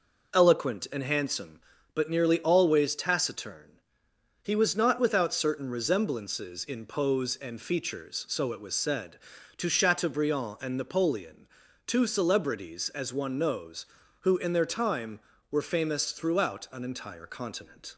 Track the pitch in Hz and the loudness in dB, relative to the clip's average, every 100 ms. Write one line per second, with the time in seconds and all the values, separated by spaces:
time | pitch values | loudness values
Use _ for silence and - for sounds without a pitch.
0 | _ _ _ 185 175 160 135 104 - 143 | _ _ _ 8 8 8 2 -4 -6 -6
1 | 131 147 139 - 85 78 _ _ _ - | 0 0 0 -4 -8 -16 _ _ _ -4
2 | 156 165 165 165 165 180 180 151 143 - | 0 2 4 4 6 6 8 6 4 -2
3 | 175 175 - - 110 80 76 76 _ _ | 0 0 -2 -4 -12 -14 -20 _ _ _
4 | _ _ _ _ - 208 220 202 233 - | _ _ _ _ -2 2 2 4 2 4
5 | 233 208 170 - 151 156 135 120 117 190 | 2 2 0 0 -2 -2 -4 -4 0 2
6 | 208 120 101 - 95 87 - 120 110 - | 2 -4 -6 -8 -8 -10 -8 -10 -6 -2
7 | 139 131 127 - 131 117 - 175 - 92 | 0 0 0 -6 -8 -10 -4 -4 -4 -10
8 | 80 - - - 131 104 101 - 151 139 | -10 -12 -8 -4 -4 -4 -6 -4 -2 -4
9 | 90 - - - - - 175 - 185 175 | -6 -16 -20 -20 -20 -8 -2 2 2 2
10 | 165 139 147 143 113 104 131 127 131 185 | 0 0 0 0 -4 -6 -4 -4 -2 0
11 | 180 113 82 82 - - _ _ - 247 | 2 0 -6 -18 -20 -20 _ _ -2 2
12 | 233 - 170 202 143 110 87 85 - 147 | 2 2 2 2 2 -4 -8 -8 -8 -6
13 | 120 131 135 131 160 110 82 82 - - | -6 -4 -4 -2 -2 -2 -8 -14 -16 -20
14 | _ _ 190 185 175 175 165 - 233 143 | _ _ 0 2 2 0 0 0 0 -2
15 | 113 104 _ _ _ 147 - 170 160 147 | -4 -12 _ _ _ -2 0 -2 0 -2
16 | - - 165 175 156 98 - 131 127 123 | -4 -4 0 0 0 -4 -12 -10 -8 -8
17 | - 85 82 - 117 - 101 - - | -10 -12 -14 -8 -8 -8 -16 -18 -18